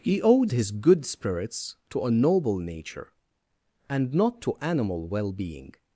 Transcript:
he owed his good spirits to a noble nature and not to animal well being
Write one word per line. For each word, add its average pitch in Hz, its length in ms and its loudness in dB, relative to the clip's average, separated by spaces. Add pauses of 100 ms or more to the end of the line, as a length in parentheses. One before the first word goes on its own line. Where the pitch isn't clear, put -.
he 185 200 0
owed 240 300 6
his 117 200 0
good 143 340 4
spirits - 680 -6 (160)
to 131 140 -2
a 123 60 0
noble 127 460 2
nature 82 560 -10 (760)
and 135 260 -2
not 220 280 2
to - 180 -4
animal 104 480 -2
well 101 240 -2
being 82 440 -10 (200)